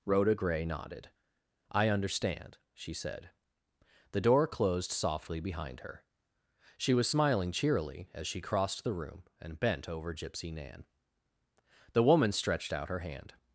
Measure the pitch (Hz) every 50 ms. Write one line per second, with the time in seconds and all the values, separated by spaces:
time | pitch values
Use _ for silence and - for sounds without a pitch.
0 | _ 101 98 98 101 107 107 101 95 90 82 80 82 82 78 - - - - -
1 | - - _ _ _ _ _ _ _ _ _ _ _ _ - 101 107 110 104 101
2 | 98 95 - - - 98 - - - - - _ _ _ _ - - 80 78 -
3 | - 69 50 - - - _ _ _ _ _ _ _ _ _ _ _ _ _ _
4 | _ _ - 101 95 117 123 139 156 - - - 110 95 90 90 87 - - -
5 | - 85 78 76 - - 87 82 82 95 82 85 78 67 62 - - - - -
6 | _ _ _ _ _ _ _ _ _ _ _ _ _ - _ _ - - 127 120
7 | 117 - - 151 151 147 127 101 90 90 87 - - 151 143 92 78 71 67 85
8 | 90 _ - - 82 - - 98 90 - - 98 95 98 - - _ 127 101 87
9 | 78 69 - 90 - _ _ _ 82 82 82 80 - - 92 65 - - 85 80
10 | 80 85 82 - - - - - - 85 80 78 71 65 - - - _ _ _
11 | _ _ _ _ _ _ _ _ _ _ _ _ _ _ _ - - - _ 117
12 | 117 127 165 165 123 104 101 - - 101 87 82 - - - 76 73 80 90 90
13 | 87 85 71 - - - - _ _ _